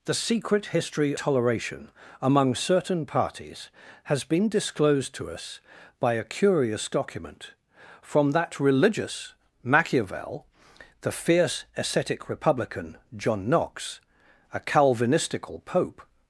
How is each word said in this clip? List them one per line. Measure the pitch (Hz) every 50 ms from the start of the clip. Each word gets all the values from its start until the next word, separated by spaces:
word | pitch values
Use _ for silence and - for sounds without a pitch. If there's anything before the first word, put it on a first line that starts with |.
| _
The | - 143
secret | - - - 233 220 - - 208 208 202
history | - - 170 160 - - 156 151 143 143
toleration | - - 151 139 127 117 123 117 95 - - - 69 - - _ - - - - -
among | 139 131 139 139 135 131 120
certain | - - - 185 180 - - 190 170 147
parties | - - 135 104 78 - - 76 76 71 - - - _ - - - - - _
has | - 151 131 -
been | _ 160 170 214
disclosed | 226 208 202 - - - - 151 151 147 139 127 - -
to | - 87 80
us | 82 - - - - - _ _ - - - - _ _
by | - 123 117
a | 113 101 _
curious | - - 196 202 185 160 127 110 107 101 -
document, | - - 151 131 - - 85 82 73 - _ - - - _ _ _ _ - - - - - -
from | - - 151 147 139
that | 139 165 165 - - -
religious | 139 139 135 131 160 233 202 139 98 87 - - - - - _ _ _ _ _ -
Machiavel, | 123 135 156 165 - - 131 104 87 82 - - - - - - _ _ _ _ - - _ - - _ _
the | - 110
fierce | - - - - 170 175 170 131 - - - _ _
ascetic | - 120 - - 165 139 - 127 - - -
republican | 113 - - 165 143 127 104 - - - 85 80 80 - _ _ -
John | 104 - 127 110 101 92 113
Knox, | 160 156 90 - _ - - - - - _ _ _ _ _ _ _ _ _ _ -
a | 98
calvinistical | _ - - 156 143 139 123 113 120 117 143 165 - - - - - - 82 82 _
Pope. | - - 185 135 78 - - - _ _ _ _